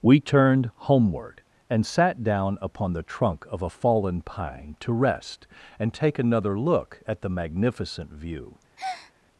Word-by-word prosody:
We 130 +6 +9
turned 135 -3 +5
homeward 120 - +1 0.3
and 110 -3 +2
sat 170 -6 +2
down 100 -2 0
upon 95 0 -4
the 80 -1 -6
trunk - - -2
of - - -9
a - - -3
fallen 100 -8 +1
pine 70 +4 -10
to - - -5
rest 130 +4 -1 0.3
and 110 +2 -2
take 155 -1 0
another 115 -6 +1
look 170 +9 -1
at 110 - -5
the 100 - -5
magnificent 90 +6 -3
view. 80 0 -12
110 Hz, 145 wpm, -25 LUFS, 90-130 Hz, 0.3 s, We